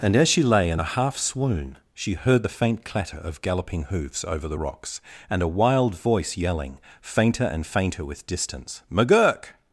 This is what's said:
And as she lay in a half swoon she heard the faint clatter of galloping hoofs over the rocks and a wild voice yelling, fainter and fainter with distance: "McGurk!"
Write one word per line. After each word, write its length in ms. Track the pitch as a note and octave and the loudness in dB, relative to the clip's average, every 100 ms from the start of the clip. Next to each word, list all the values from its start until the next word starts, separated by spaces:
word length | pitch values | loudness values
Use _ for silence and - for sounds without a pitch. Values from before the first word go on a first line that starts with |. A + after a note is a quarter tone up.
And 120 | G#2 | 4
as 120 | A2 D#3+ | 4 4
she 140 | - | 4
lay 300 | C3 G#2+ F2 | 4 4 4
in 100 | E2 | 0
a 60 | |
half 320 | D#2+ - C3+ - | -2 -2 -2 -2
swoon 600 | - B2+ C3+ F2+ C2+ C2 _ | -6 -2 -2 -2 -4 -12 _
she 200 | - - | -10 -6
heard 320 | F2 B2+ B2+ | -2 2 2
the 60 | G#2 | 2
faint 360 | - A#2 A2+ | -2 0 0
clatter 320 | - G#2+ F#2 D#2 | -4 -6 -6 -8
of 240 | E2 D2+ | -10 -6
galloping 440 | - F#2 - F2 | -2 -2 -2 -6
hoofs 380 | D2 F#2 C#2+ - | -4 -4 -4 -8
over 240 | - D#2+ D#2 | -6 -6 -4
the 120 | D2+ | -6
rocks 440 | D2 - - - - - - | -6 -8 -14 -14 -16 -20 -4
and 140 | F#2 | -2
a 40 | E2+ | 0
wild 460 | F2+ A#2 C3 B2 | 4 4 4 2
voice 420 | F2 A#2+ A2 D#2+ - | 0 0 2 0 -2
yelling, 440 | F2 E2 C2+ C2+ - - | -2 -2 -6 -12 -20 -20
fainter 440 | - - A2+ A#2 | -2 2 4 2
and 200 | A#2 D#2+ | -2 -2
fainter 400 | D#2 G2+ F#2+ - | -2 0 0 -2
with 220 | C#2+ D2 - | -10 -10 -8
distance: 560 | F2 - C2 B1+ - _ | -6 -6 -10 -14 -18 _
"McGurk!" 600 | F2 B2 G#3+ G#3 - - - _ | 0 4 6 4 0 -12 -20 _